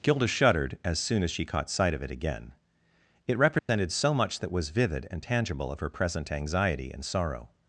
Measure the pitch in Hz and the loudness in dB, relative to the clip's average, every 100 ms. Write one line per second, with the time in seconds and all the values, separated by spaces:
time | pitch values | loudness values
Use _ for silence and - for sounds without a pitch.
0 | - 143 117 - 131 82 67 - 92 82 | 4 4 2 6 6 6 0 -2 -2 -2
1 | - 110 87 - 80 78 76 - 92 76 | 0 2 2 0 -2 -2 -2 0 0 0
2 | 67 64 78 58 62 - _ _ _ _ | -6 -4 -4 -4 -10 -20 _ _ _ _
3 | _ _ - 117 147 156 - 107 90 - | _ _ -4 2 4 2 0 0 2 2
4 | 143 143 110 - - 90 76 90 120 69 | 2 2 0 -2 -2 -2 -2 0 0 0
5 | 60 85 - 120 110 71 67 71 76 - | -4 -10 -2 -2 0 -4 -4 -4 -6 -2
6 | 87 82 73 73 73 90 98 73 65 67 | -2 -2 -4 -4 -2 0 2 0 -6 -10
7 | 69 95 85 62 58 _ | -4 -2 -2 -4 -12 _